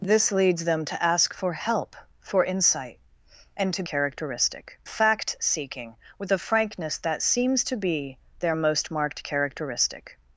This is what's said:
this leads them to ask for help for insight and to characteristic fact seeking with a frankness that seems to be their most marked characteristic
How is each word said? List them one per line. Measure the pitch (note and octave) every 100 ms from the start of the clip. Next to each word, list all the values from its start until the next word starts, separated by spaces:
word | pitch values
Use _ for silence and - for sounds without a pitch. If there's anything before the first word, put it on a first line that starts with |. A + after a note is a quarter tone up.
this | F3 G#3+ -
leads | G3 F#3+ E3+
them | E3 D#3+
to | D#3 -
ask | E3+ F3 -
for | - F#3
help | D#3+ - A3 - - - _
for | - G3
insight | - F#3 F3 D3 B2+ - _ _ _ - -
and | - F#3+
to | F3+
characteristic | E3+ C#3+ C#3+ - D3+ B2 - - - -
fact | - - A3 G#3+ - -
seeking | - E3 C#3 C3 A#2 A2+ - -
with | F#3+
a | F#3+
frankness | - A3 A3 G3+ D#3 -
that | E3 D#3
seems | - A#3+ B3+ C4
to | - A#3+
be | F#3+ D#3+ C#3 C3 - -
their | E3+ D#3+
most | D#3 D3+ -
marked | D#3 D3 -
characteristic | - C#3+ C#3+ - D3 A#2+ - - - - _